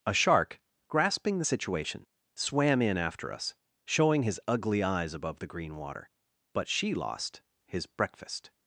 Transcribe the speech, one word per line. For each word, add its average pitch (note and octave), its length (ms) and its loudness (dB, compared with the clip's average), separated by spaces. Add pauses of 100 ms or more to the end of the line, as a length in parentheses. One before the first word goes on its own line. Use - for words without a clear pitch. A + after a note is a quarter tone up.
A G#2 100 0
shark, G#2 460 4 (280)
grasping F#3+ 500 0
the E3+ 80 -2
situation, F#2 640 -2 (320)
swam C#3+ 440 2
in G#2+ 160 4
after E2 360 -2
us, - 220 -8 (300)
showing D#3 380 4
his A2 240 0
ugly A2 340 2
eyes F2+ 320 0
above D#2+ 280 -8
the F2+ 80 -10
green D#2+ 280 -8
water; C#2+ 320 -10 (440)
but G2 160 -2
she G3+ 260 -2
lost A1+ 480 -6 (240)
his F2+ 200 -6
breakfast. - 680 -6 (160)